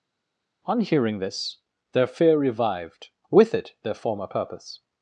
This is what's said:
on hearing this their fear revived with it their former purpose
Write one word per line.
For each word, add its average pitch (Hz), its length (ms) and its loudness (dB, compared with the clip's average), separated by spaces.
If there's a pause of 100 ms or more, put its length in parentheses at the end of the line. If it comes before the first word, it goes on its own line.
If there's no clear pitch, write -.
(640)
on 226 160 -2
hearing 117 380 0
this - 380 -8 (340)
their 127 160 2
fear 160 300 4
revived 110 720 -4 (200)
with 214 240 6
it - 200 -6 (100)
their 107 100 -4
former 101 340 -6
purpose - 540 -8 (220)